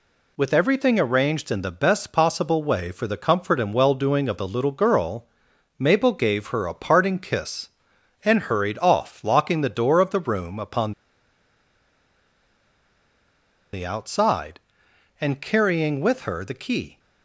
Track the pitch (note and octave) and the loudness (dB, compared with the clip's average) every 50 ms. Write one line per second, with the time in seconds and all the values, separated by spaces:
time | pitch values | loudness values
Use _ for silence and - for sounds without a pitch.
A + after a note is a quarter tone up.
0 | _ _ _ _ _ _ _ - C#3+ - D3+ D#3 F3+ B3 C4+ C4 - C4 A#3 G#3+ | _ _ _ _ _ _ _ -4 0 2 2 2 4 2 0 2 2 2 2 2
1 | D#3 A#2 B2 C3 C3+ D3 D#3 D3 - - A#2+ G2 F2+ F#2+ E2+ - C#3 D#3+ G#3 - | 2 2 2 2 2 2 0 -4 -4 -4 -4 -4 -4 -6 -4 0 2 2 2 0
2 | - - - E3 D#3 E3 - - F3 C#3+ E3 D#3+ D3+ D3 B2 F2+ F2 F2+ - - | -4 -2 0 2 2 2 2 -2 -2 0 0 -2 0 0 -2 -2 -2 -6 -6 -6
3 | B2 G2 G2+ - - - E3 F3+ - - F3 C3+ A2+ G2+ G#2 B2 C3 C#3 C#3 B2+ | -6 -6 -6 -4 0 0 0 0 2 0 0 0 0 0 2 4 4 4 2 2
4 | C#3 C3+ C#3+ C#3+ C#3 B2 G2 - G2+ F2+ G2 B2 C3 C#3+ C#3 - G3+ A#3+ A3 A#2+ | 0 0 0 0 0 -2 -4 -4 -6 -4 -4 -2 -2 -2 0 0 2 2 2 2
5 | E2+ D#2+ G2 A#2 _ _ _ _ _ _ _ _ _ _ _ _ B2+ D3 F#3+ G#3 | 0 -2 -6 -10 _ _ _ _ _ _ _ _ _ _ _ _ 2 4 4 4
6 | - B3 G3+ - - G#2+ G#2 G#2 G#2+ - - A2+ F#2+ E2+ E2+ _ - - D#3 F3+ | 4 0 2 2 0 0 0 0 -4 -4 -4 -4 -4 -4 -8 _ 2 4 4 4
7 | F#3 G3 F#3+ F3+ - - B2 F#2+ D2 - - - - _ _ _ _ _ _ _ | 4 2 -4 -4 -4 -4 -4 -4 -4 -6 -12 -12 -14 _ _ _ _ _ _ _
8 | _ _ _ _ - G#3+ A3+ G#3+ - - A#2 G#2 G2+ G2+ G#2+ - F3 F3+ C#3+ D#2+ | _ _ _ _ 0 2 2 2 2 0 0 0 0 -2 -2 0 4 4 4 4
9 | - - - - - G#2 A#2 C#3+ - - F3 D#3 C#3+ B2 - A#2 A#2 C3 D#3 F3 | 0 -6 -18 -8 -2 2 2 2 2 2 -2 -2 -2 -2 0 0 2 2 4 2
10 | F#3+ F#3 - G3 E3 - G#2+ F#2+ F2 E2+ F#2+ A2 G#2 _ - B2 A2+ G#2+ G2+ _ | 2 2 -2 -4 -2 -2 -4 -4 -4 -6 -8 -10 -10 _ -4 -4 -2 -2 -6 _
11 | _ _ _ _ _ _ _ _ _ _ _ _ _ _ _ _ _ _ _ _ | _ _ _ _ _ _ _ _ _ _ _ _ _ _ _ _ _ _ _ _
12 | _ _ _ _ _ _ _ _ _ _ _ _ _ _ _ _ _ _ _ _ | _ _ _ _ _ _ _ _ _ _ _ _ _ _ _ _ _ _ _ _
13 | _ _ _ _ _ _ _ _ _ _ _ _ _ _ - F#2+ F2 F2 G2 A2 | _ _ _ _ _ _ _ _ _ _ _ _ _ _ -10 -8 -6 -6 -6 -6
14 | - - - - G#3 A3 C#3 E2+ D2 D2+ E2+ - _ _ _ _ _ _ _ _ | -8 -6 -2 0 2 2 0 -2 -4 -10 -16 -20 _ _ _ _ _ _ _ _
15 | _ _ _ _ D#3 C#3+ C#3 C#3 - - - A3 G#3+ G3 F3 E3 D#3 D3+ D3 C3+ | _ _ _ _ -2 -2 -2 -4 -4 0 0 2 2 2 0 0 -2 -2 -2 0
16 | D3 A3 B3+ - - - F2+ E2 F#2+ F#2+ B2+ - - - A#3+ F3+ F2 D2 - _ | 0 -2 -2 -2 -4 -6 -6 -6 -6 -8 -10 -12 -6 -6 -6 -6 -6 -10 -16 _
17 | _ _ _ _ | _ _ _ _